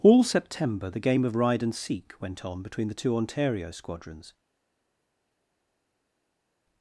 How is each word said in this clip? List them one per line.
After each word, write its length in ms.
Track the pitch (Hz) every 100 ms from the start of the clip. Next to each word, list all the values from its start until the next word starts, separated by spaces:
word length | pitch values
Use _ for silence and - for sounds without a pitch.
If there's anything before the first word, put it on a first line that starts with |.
All 200 | 202 254
September 640 | 233 175 - - 147 101 95
the 100 | 110
game 240 | 131 127
of 120 | 123
ride 260 | 110 120 120
and 140 | 117
seek 400 | 113 - 98 - -
went 240 | 95 92
on 200 | 95 90
between 240 | 95 - 110
the 80 |
two 200 | 107 131
Ontario 540 | 117 113 - 143 107 85
squadrons. 640 | - - 85 - 78 - _ _ _ _ _ _ _ _ _ _ _ _ _ _ _ _ _ _ _ _ _ _ _ _ _